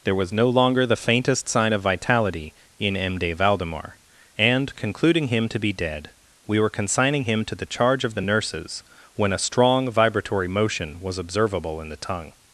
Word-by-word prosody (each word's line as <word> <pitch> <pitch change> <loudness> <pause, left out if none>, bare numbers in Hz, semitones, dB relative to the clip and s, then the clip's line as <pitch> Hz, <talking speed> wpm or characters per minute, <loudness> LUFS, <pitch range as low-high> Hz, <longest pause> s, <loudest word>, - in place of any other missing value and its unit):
There 95 -2 0
was 95 -1 -2
no 115 +3 +3
longer 130 0 +4
the 120 - +2
faintest 125 +3 +1
sign 110 -2 +2
of 105 - 0
vitality 95 -4 0 0.2
in 100 -2 0
M. 95 -1 -3
de 85 -1 -1
Valdemar; 90 -4 -1 0.4
and 125 +5 +3
concluding 155 +9 +1
him 115 -2 0
to - - -4
be 105 - 0
dead, 80 -5 -7 0.4
we 105 0 +1
were 110 0 +3
consigning 130 +9 +1
him 110 -1 0
to - - -7
the - - -9
charge 130 +2 +1
of 120 -3 -3
the 100 - -3
nurses, 105 +2 -2 0.3
when 100 -2 0
a 90 - -1
strong 130 +1 +3
vibratory 105 -4 +1
motion 90 -5 -2
was 95 0 -7
observable 90 -4 -3
in 80 - -12
the 75 - -12
tongue. - - -8
105 Hz, 185 wpm, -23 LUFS, 95-120 Hz, 0.4 s, longer